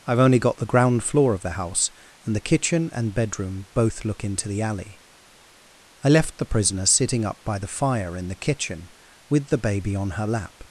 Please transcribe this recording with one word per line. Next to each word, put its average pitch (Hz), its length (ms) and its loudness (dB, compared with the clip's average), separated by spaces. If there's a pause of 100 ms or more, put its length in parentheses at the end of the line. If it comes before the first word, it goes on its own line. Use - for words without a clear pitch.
I've 123 120 2
only 127 200 8
got 120 180 2
the - 80 -4
ground 123 380 4
floor 139 300 4
of 92 80 -2
the 87 100 -6
house, 90 400 -2 (320)
and 110 120 -2
the 107 60 -2
kitchen - 520 0
and 113 200 -4
bedroom 98 600 -4
both 113 300 0
look 104 200 -6
into 101 240 -4
the 101 140 -4
alley. 101 440 -8 (1000)
I 139 60 4
left 156 280 4
the - 80 -4
prisoner 95 420 0
sitting 120 360 2
up - 220 -6
by 104 140 -4
the 95 80 -8
fire 104 500 -2
in 90 100 -6
the 90 80 -6
kitchen 87 540 -6 (400)
with 143 200 0
the 147 80 2
baby 101 380 -2
on 98 160 -4
her 107 140 -4
lap. 107 300 -4 (140)